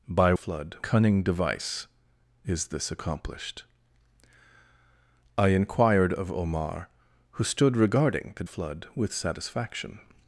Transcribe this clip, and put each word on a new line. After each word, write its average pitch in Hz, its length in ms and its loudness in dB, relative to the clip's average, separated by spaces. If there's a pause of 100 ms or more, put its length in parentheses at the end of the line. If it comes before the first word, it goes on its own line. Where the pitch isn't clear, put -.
"By 90 280 4
flood 80 480 -6
cunning 107 420 4
device 87 640 -2 (560)
is 87 240 -4
this - 240 -8
accomplished?" - 720 -8 (1700)
I 98 120 4
inquired 95 640 4
of 92 180 -6
Omar, 82 580 -4 (420)
who - 120 -4
stood 135 320 2
regarding 113 600 2
the - 100 -8
flood 85 500 -8
with 110 180 -2
satisfaction. - 880 -8 (280)